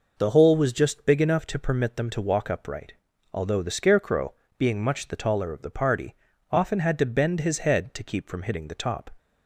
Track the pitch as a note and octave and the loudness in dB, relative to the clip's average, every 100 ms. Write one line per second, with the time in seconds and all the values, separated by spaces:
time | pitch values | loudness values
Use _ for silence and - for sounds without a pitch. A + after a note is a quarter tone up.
0 | _ _ G#2 D3+ D#3+ D#3 C#3 A#2+ D3 - | _ _ 4 8 8 6 2 2 -2 0
1 | - C#3+ D#3 D#3+ - C#3 - B2+ A#2+ - | 2 2 2 0 -2 -4 -2 0 -2 -2
2 | A#2 A#2 G2 G2+ - F2 - D2 - - | -4 -4 0 0 0 -8 -6 -10 -12 -20
3 | _ _ _ - F#2 G#2 F2 - F#3 G2+ | _ _ _ -6 -2 -2 -2 0 4 4
4 | - E2 C2+ _ _ _ B2+ G#2 A2+ C#3+ | 2 -2 -2 _ _ _ 0 0 -2 -4
5 | - - A2 G#2+ F2 D2+ D2 - C3+ E2+ | -8 -4 -2 -2 -4 -8 -10 -2 0 0
6 | C2 _ _ _ _ D#3+ F#3 G3+ E3 D#3 | -4 _ _ _ _ -2 0 0 0 0
7 | C3 A#2+ D3+ F3 D#3+ D3+ D#3 A2 F#2+ - | 0 2 0 0 -2 -2 0 0 -2 -14
8 | - G2+ - F2+ F#2+ F2+ D#2 - B2+ G#2+ | -6 -6 -6 -8 -6 -6 -8 -6 -6 -6
9 | - - _ _ | -10 -20 _ _